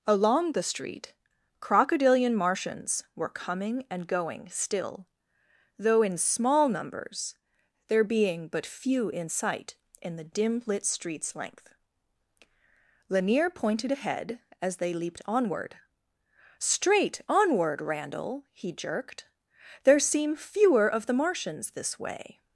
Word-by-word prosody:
Along 225 Hz, -, +4 dB
the -, -, -1 dB
street -, -, -6 dB, 0.5 s
crocodilian 255 Hz, -6 st, +4 dB
Martians 185 Hz, -1 st, -1 dB
were -, -, -4 dB
coming 205 Hz, +8 st, -5 dB
and 180 Hz, -5 st, -8 dB
going 180 Hz, +1 st, -4 dB
still, 185 Hz, 0 st, -4 dB, 0.7 s
though 225 Hz, +2 st, +5 dB
in 195 Hz, -5 st, 0 dB
small 270 Hz, -, +4 dB
numbers, -, -, -6 dB, 0.5 s
there 220 Hz, 0 st, +4 dB
being 200 Hz, -7 st, 0 dB
but 155 Hz, -1 st, -5 dB
few 260 Hz, -5 st, -2 dB
in 170 Hz, -2 st, -7 dB
sight -, -, -3 dB, 0.2 s
in 180 Hz, -3 st, -8 dB
the 160 Hz, -, -11 dB
dim 220 Hz, +8 st, -2 dB
lit 205 Hz, -2 st, -3 dB
street's 165 Hz, -4 st, -2 dB
length. -, -, -12 dB, 1.3 s
Lanier 215 Hz, -, +2 dB
pointed 230 Hz, -2 st, -2 dB
ahead 245 Hz, -3 st, -4 dB, 0.2 s
as 180 Hz, 0 st, -3 dB
they 175 Hz, -1 st, -2 dB
leaped 170 Hz, 0 st, -6 dB
onward. 240 Hz, +2 st, -2 dB, 0.8 s
"Straight 400 Hz, +2 st, +3 dB
onward, 245 Hz, -, +3 dB
Randall!" 155 Hz, -, -6 dB
he -, -, -9 dB
jerked. -, -, -8 dB, 0.6 s
"There 275 Hz, +2 st, +9 dB
seem 300 Hz, +2 st, +2 dB
fewer 340 Hz, -, +5 dB
of 225 Hz, 0 st, -2 dB
the 255 Hz, +2 st, +1 dB
Martians 350 Hz, +3 st, -3 dB
this -, -, -5 dB
way!" -, -, -10 dB
220 Hz, 120 wpm, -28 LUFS, 180-270 Hz, 1.3 s, There